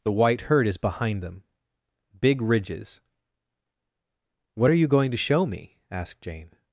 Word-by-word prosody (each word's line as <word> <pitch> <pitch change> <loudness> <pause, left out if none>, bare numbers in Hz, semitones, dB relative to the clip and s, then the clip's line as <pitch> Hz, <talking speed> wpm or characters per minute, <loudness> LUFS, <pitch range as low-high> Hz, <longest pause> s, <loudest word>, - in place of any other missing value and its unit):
The 105 - -1
white 115 +3 +2
herd 145 -7 +2
is 100 -3 -3
behind 105 +1 -4
them 90 +2 -13 0.8
big 135 +3 +2
ridges." 110 -7 -3 1.5
"What 120 +3 +3
are 165 +2 +4
you 160 - +4
going 140 -2 +2
to 120 - -4
show 150 - +2
me?" - - -11
asked 90 -1 -10
Jane. 80 -1 -14
115 Hz, 150 wpm, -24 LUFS, 95-135 Hz, 1.5 s, are